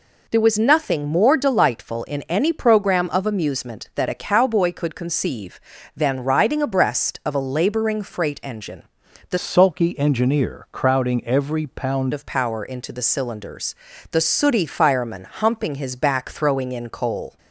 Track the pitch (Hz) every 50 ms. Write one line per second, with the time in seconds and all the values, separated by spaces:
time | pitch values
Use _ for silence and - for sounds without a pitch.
0 | _ _ _ _ _ _ - 226 220 226 - 208 220 247 302 320 - - 180 147
1 | 147 147 151 170 208 254 311 269 277 277 254 214 165 139 117 - - - 113 117
2 | - - 143 143 - - 170 202 277 330 320 - - 240 226 214 185 196 185 180
3 | 180 175 - 190 185 214 208 196 165 147 135 - - 123 113 104 - - _ -
4 | 131 123 120 _ - - 202 220 262 247 220 208 185 180 170 - - 165 - -
5 | 170 170 - - - 175 135 110 98 87 - - _ - - - - - _ 135
6 | 151 139 131 127 120 131 135 147 185 226 294 302 302 240 196 185 147 107 127 -
7 | - - - - _ - 135 143 135 135 135 151 175 202 190 220 220 220 214 214
8 | 202 - - - 170 151 143 - - 135 117 110 101 - 92 82 - _ _ _
9 | _ _ _ - - _ - 175 - - - 175 185 190 - - 175 170 180 -
10 | 143 151 135 113 127 127 143 147 120 80 - - - _ - - - 127 131 135
11 | 123 127 123 120 - 117 123 143 139 143 156 156 156 139 _ - - 131 135 135
12 | 131 131 147 139 - - - 139 127 117 110 110 104 - 127 127 - - 123 120
13 | 123 - - 147 131 120 110 107 101 82 - - - - - _ - - - -
14 | - - - 165 - - - - - 294 240 214 165 139 - - 170 147 135 127
15 | 123 117 104 92 98 - - - 214 226 233 - - 160 139 135 143 127 131 127
16 | - 143 135 131 - - - - 151 147 139 135 131 127 127 120 120 113 - -
17 | 127 120 107 95 82 65 _ _ _ _